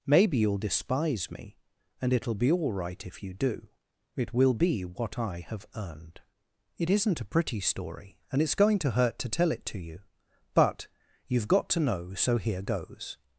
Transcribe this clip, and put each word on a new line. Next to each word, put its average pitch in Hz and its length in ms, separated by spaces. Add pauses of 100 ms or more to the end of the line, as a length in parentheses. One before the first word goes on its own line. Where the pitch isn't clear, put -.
Maybe 160 320
you'll 104 200
despise 127 720
me - 280 (440)
and 123 100
it'll 120 240
be 120 160
all 160 220
right 90 320
if - 160
you 95 120
do. 120 360 (460)
It 127 180
will 127 200
be 117 300
what 90 360
I 98 200
have 98 360
earned. 82 460 (560)
It 165 120
isn't 202 320
a - 40
pretty 160 340
story, 87 600 (120)
and 135 100
it's 156 140
going 208 240
to 135 120
hurt 120 280
to 120 100
tell 170 220
it - 160
to - 100
you. 82 240 (540)
But, 139 320 (400)
you've 120 200
got 190 240
to 170 100
know 92 340
so 120 240
here 98 240
goes. - 560 (200)